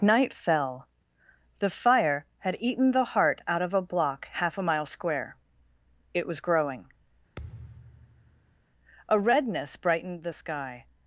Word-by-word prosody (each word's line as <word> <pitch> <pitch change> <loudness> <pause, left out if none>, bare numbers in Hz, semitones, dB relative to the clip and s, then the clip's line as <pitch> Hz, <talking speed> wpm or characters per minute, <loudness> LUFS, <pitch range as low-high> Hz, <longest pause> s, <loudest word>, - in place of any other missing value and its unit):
Night 230 +5 +5
fell. 140 -6 -1 0.7
The 200 - +1
fire 160 - +3
had 185 -1 -3
eaten 250 +3 +2
the 260 0 +4
heart 240 - +2
out 170 0 +1
of 180 +2 -2
a 195 - +3
block 160 -7 -2
half 175 +2 -2
a 195 - -3
mile 155 -3 0
square. - - -4 0.7
It 175 - -1
was 165 -4 -3
growing. 155 -7 0 2.2
A 215 - +5
redness 225 - +1
brightened 175 0 -1
the 170 0 -6
sky. 140 -7 -6
175 Hz, 130 wpm, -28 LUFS, 150-205 Hz, 2.2 s, Night